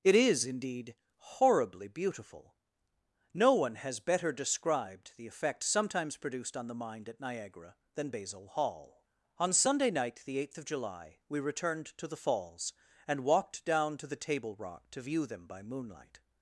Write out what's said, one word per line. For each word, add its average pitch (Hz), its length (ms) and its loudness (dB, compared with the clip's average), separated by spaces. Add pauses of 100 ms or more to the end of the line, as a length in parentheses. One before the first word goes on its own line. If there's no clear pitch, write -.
It 190 120 8
is, 208 300 6
indeed, 123 500 -6 (220)
"horribly 104 720 2
beautiful." 151 680 -6 (800)
No 240 200 8
one 127 220 2
has 123 240 -6
better 175 320 2
described 123 880 -2
the 117 100 -12
effect - 340 -4
sometimes 190 540 0
produced 127 400 -6
on 120 120 -6
the 117 120 -8
mind 113 300 -8
at 113 100 -14
Niagara, 104 560 -10 (200)
than 147 140 -4
Basil 98 380 -8
Hall. 92 560 -4 (360)
"On 180 120 2
Sunday 269 380 4
night, 123 340 -2
the 135 140 -4
eighth 143 200 -4
of 147 80 -14
July, 92 520 -8 (100)
we 147 120 -2
returned 156 480 -4 (100)
to - 80 -8
the 151 120 -8
Falls, 90 560 -2 (340)
and 139 160 -2
walked 160 420 4
down 151 320 2
to - 80 -12
the 139 100 -6
Table 117 400 -4
Rock, 92 360 -12
to 135 100 -10
view 151 240 -2
them 95 220 -12
by 95 160 -12
moonlight. 110 560 -10 (220)